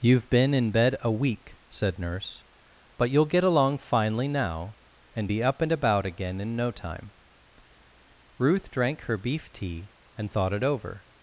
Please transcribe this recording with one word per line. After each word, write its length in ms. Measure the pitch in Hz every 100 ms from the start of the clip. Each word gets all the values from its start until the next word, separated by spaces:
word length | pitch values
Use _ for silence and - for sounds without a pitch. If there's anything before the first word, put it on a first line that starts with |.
"You've 280 | 117 127 -
been 240 | 123 135
in 160 | 139 117
bed 240 | 110 123 127
a 80 | 120
week," 460 | 110 139 107 - - _
said 300 | - 101 90
Nurse. 420 | 87 90 - - - _ _ - _ -
"But 140 | 123
you'll 160 | 143 151
get 160 | 175
along 340 | 185 165 135 143
finely 500 | - 120 107 110 139
now, 460 | 143 101 82 92 - - _ _
and 140 | 117 98
be 160 | 107
up 180 | 123 -
and 120 | 156
about 340 | 156 127 101 98
again 320 | 82 92 95
in 160 | 107
no 160 | 117 120
time." 400 | - 85 80 101 - - _ _ - - _ _ _ _ _ _ -
Ruth 320 | 131 190 -
drank 300 | - 123 156
her 140 | - 107
beef 340 | 101 151 -
tea 380 | - 92 82 101 _ _ -
and 140 | 104
thought 220 | 107 95
it 100 | 101
over. 400 | 131 135 101 98 - _